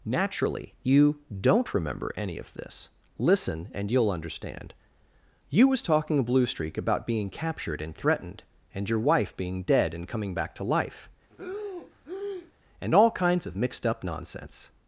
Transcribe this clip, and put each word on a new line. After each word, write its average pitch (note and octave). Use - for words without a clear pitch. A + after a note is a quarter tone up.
"Naturally A2+
you D3
don't E3
remember C#2+
any F#2+
of -
this. -
Listen G2
and G2+
you'll A#2
understand. E2
You G#3+
was C4+
talking D#3
a C3+
blue B2
streak -
about G#2
being A2
captured C#3+
and D#2+
threatened, -
and G2
your A2
wife B2+
being F#2
dead G#2
and E2+
coming G#2
back E2
to G2
life, C3
and A2
all A3+
kinds F3+
of F2
mixed A#2+
up A2+
nonsense. -